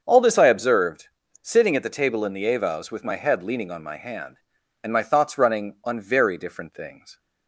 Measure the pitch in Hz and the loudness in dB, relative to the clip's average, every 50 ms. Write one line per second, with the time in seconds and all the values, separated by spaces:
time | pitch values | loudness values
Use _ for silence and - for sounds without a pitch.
0 | _ - 233 254 240 233 - 208 170 131 110 95 101 127 120 101 90 85 78 - | _ 6 6 6 6 6 4 6 6 6 6 4 2 2 2 2 2 0 -4 -10
1 | - _ _ _ _ _ _ _ _ - - 226 233 202 151 127 101 113 - - | -20 _ _ _ _ _ _ _ _ 2 2 2 4 4 0 -2 -4 -4 -4 -2
2 | 139 131 113 110 107 101 98 98 101 113 123 120 101 87 80 80 85 - 113 101 | -2 -2 -2 -2 -4 -4 -6 -4 -2 -2 -2 0 -2 -4 -4 -6 -8 -10 -12 -8
3 | - 113 101 90 107 147 131 92 87 101 127 123 104 87 87 82 78 76 76 - | -6 -6 -8 -4 0 -2 -2 -2 -2 -6 -6 -6 -6 -8 -10 -12 -10 -12 -14 -12
4 | - 123 117 92 71 65 67 _ _ _ _ _ _ _ _ _ - 110 113 113 | -12 -12 -12 -12 -12 -14 _ _ _ _ _ _ _ _ _ _ -8 -2 -2 -2
5 | 107 - - 147 147 - - 135 123 117 113 107 104 104 101 _ _ 120 120 113 | 0 2 2 0 0 0 0 2 2 2 2 -2 -6 -10 -14 _ _ -8 -8 -8
6 | 98 95 123 135 123 101 90 80 - 85 - - 87 80 _ - 82 71 - 58 | -6 -2 0 2 2 2 0 -4 -10 -12 -12 -12 -16 -14 _ -14 -14 -14 -16 _
7 | _ - - _ _ _ _ _ _ | _ -20 -20 _ _ _ _ _ _